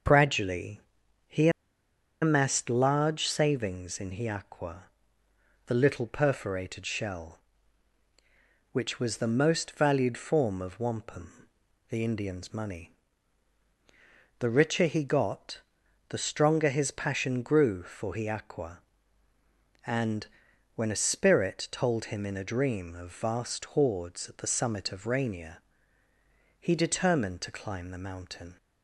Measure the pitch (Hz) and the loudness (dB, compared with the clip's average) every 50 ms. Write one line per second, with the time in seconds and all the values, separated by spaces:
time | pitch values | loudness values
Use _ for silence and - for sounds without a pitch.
0 | _ - 147 143 147 143 - 120 104 92 90 90 92 104 104 - _ _ _ _ | _ 8 8 8 8 6 2 -2 -2 -2 -4 -6 -6 -10 -14 -16 _ _ _ _
1 | _ _ _ _ _ _ - - 151 165 165 _ _ _ _ _ _ _ _ _ | _ _ _ _ _ _ 0 4 4 4 4 _ _ _ _ _ _ _ _ _
2 | _ _ _ _ 165 160 151 143 135 135 - - - - 120 120 127 135 143 147 | _ _ _ _ 2 4 4 4 4 4 0 -2 -2 0 2 4 4 4 4 4
3 | 151 156 156 156 - - - - 151 147 147 127 110 95 90 92 90 87 - - | 2 0 0 -2 -4 -4 0 2 2 2 2 0 -2 -4 -6 -8 -10 -10 -10 -8
4 | 104 92 90 92 117 110 104 98 - _ - - 95 85 85 90 - _ _ _ | -8 -8 -6 -4 -4 -4 -4 -6 -8 _ -14 -12 -12 -12 -12 -14 -20 _ _ _
5 | _ _ _ _ _ _ _ _ _ _ _ _ _ - 127 120 135 139 - - | _ _ _ _ _ _ _ _ _ _ _ _ _ -2 2 4 4 4 4 2
6 | 120 - - - 147 143 131 - - 104 95 92 92 92 - - 92 - - - | -8 -6 0 2 2 2 2 0 -4 -4 -4 -4 -6 -8 -10 -12 -10 -8 -6 -4
7 | 113 104 92 85 82 - - _ _ _ _ _ _ _ _ _ _ _ _ _ | -4 -6 -6 -8 -10 -14 -16 _ _ _ _ _ _ _ _ _ _ _ _ _
8 | _ _ _ _ _ _ _ _ _ _ _ _ _ _ _ 131 113 - - - | _ _ _ _ _ _ _ _ _ _ _ _ _ _ _ -4 -4 -4 -4 -2
9 | 123 117 98 - 123 113 113 123 147 160 165 - - - - - 151 147 143 135 | -2 -2 -2 -2 -2 0 2 4 4 4 2 2 -2 -8 0 2 2 4 4 4
10 | 127 123 117 - - - 165 156 135 107 95 92 92 92 - - 117 120 113 110 | 2 0 0 -4 -2 0 2 2 2 2 0 -4 -6 -8 -6 -4 -4 -2 -2 -4
11 | - - - 90 85 82 - - - _ _ _ _ _ _ _ _ _ 120 113 | -8 -10 -14 -14 -14 -14 -18 -20 -20 _ _ _ _ _ _ _ _ _ -4 -2
12 | 113 113 113 101 101 95 90 90 90 - - 110 107 104 90 82 82 - _ _ | 0 0 0 -2 -2 -6 -6 -8 -10 -10 -8 -8 -6 -6 -8 -10 -12 -18 _ _
13 | _ _ _ _ _ _ _ _ _ _ _ _ _ _ _ _ _ - _ _ | _ _ _ _ _ _ _ _ _ _ _ _ _ _ _ _ _ -20 _ _
14 | - - - - _ _ _ _ 127 117 113 135 156 - - - 185 151 - 160 | -20 -20 -20 -20 _ _ _ _ -2 2 4 4 4 4 4 2 2 2 2 -2
15 | 143 131 151 143 113 98 120 - _ - - - _ _ _ _ _ _ _ _ | 0 2 2 2 2 0 -4 -8 _ -16 -16 -16 _ _ _ _ _ _ _ _
16 | _ _ - 107 - - - - 151 151 160 156 156 143 127 151 139 - - - | _ _ -8 -6 -6 -6 2 4 4 4 6 4 2 2 2 0 -2 -2 -4 -4
17 | - 151 127 - - 135 127 123 120 - 147 156 147 117 95 90 90 - - - | -4 -2 -2 -2 -2 -2 -2 -2 0 4 6 6 6 4 2 -4 -8 -14 -12 -8
18 | - 98 90 110 110 107 107 101 - _ - - 85 85 87 - _ _ _ _ | -8 -6 -4 -4 -4 -4 -4 -6 -8 _ -12 -10 -10 -10 -12 -18 _ _ _ _
19 | _ _ _ _ _ _ _ _ _ _ _ _ _ _ _ _ - - 120 117 | _ _ _ _ _ _ _ _ _ _ _ _ _ _ _ _ -6 -2 0 0
20 | 117 113 107 107 - - - - _ _ _ _ _ _ _ - 113 110 101 - | 0 0 -2 -4 -6 -10 -20 -20 _ _ _ _ _ _ _ -2 -2 -2 0 0
21 | - - - - - 196 180 131 95 95 - - - - - - 135 123 117 113 | 0 -2 -2 4 6 6 6 6 4 0 -4 -8 -12 -10 -4 0 0 0 0 0
22 | - - 117 104 101 101 98 95 95 - 113 120 139 135 117 95 90 85 85 87 | -4 -6 -6 -4 -4 -4 -4 -4 -4 -2 0 0 0 0 0 -4 -6 -10 -12 -12
23 | 87 87 - - - 113 113 120 120 - - - - - - 151 143 131 101 90 | -14 -14 -8 -4 -2 -2 -2 -2 -4 -6 -8 -10 -10 -2 2 4 4 4 2 -2
24 | 87 87 - - - - - - - 110 - - 139 120 107 98 - - 101 92 | -6 -8 -10 -12 -14 -12 -12 -10 -6 -4 -2 -2 0 -2 -2 -4 -6 -8 -8 -6
25 | 98 113 123 135 139 120 95 85 82 80 82 - _ _ _ _ _ _ _ _ | -4 -2 0 0 0 -2 -4 -6 -10 -14 -16 -20 _ _ _ _ _ _ _ _
26 | _ _ _ _ _ _ _ _ _ _ _ _ - - 170 160 165 165 - - | _ _ _ _ _ _ _ _ _ _ _ _ 0 0 2 2 2 0 0 0
27 | - 185 175 147 107 92 90 85 - - - - - 110 98 90 87 90 92 87 | 2 4 4 4 2 -2 -4 -8 -10 -12 -12 -10 -8 -8 -8 -6 -8 -10 -10 -8
28 | 92 98 95 92 92 - - - 87 87 87 _ _ _ _ _ | -8 -8 -8 -10 -12 -14 -14 -14 -14 -16 -18 _ _ _ _ _